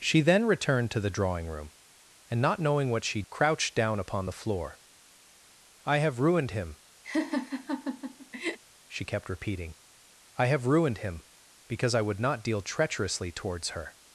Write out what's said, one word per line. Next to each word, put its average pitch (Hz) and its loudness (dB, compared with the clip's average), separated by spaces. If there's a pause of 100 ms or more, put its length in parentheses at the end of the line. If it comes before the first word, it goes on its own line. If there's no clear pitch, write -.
She - 6
then 180 6
returned 131 2
to - 0
the 101 0
drawing 90 0
room, 76 -8 (540)
and 117 0
not 160 2
knowing 147 2
what 113 0
she - -4
crouched - 2
down 110 2
upon 95 -4
the 92 -6
floor. 90 -4 (1040)
'I 143 2
have 147 0
ruined 151 4
him!' 87 -4 (2000)
she - -8
kept - -4
repeating. 87 -6 (640)
'I 123 4
have 127 2
ruined 143 4
him; 87 -6 (440)
because 117 0
I 117 4
would 104 0
not 120 -2
deal 107 0
treacherously 101 -2
towards 87 -6
her! 80 -10 (160)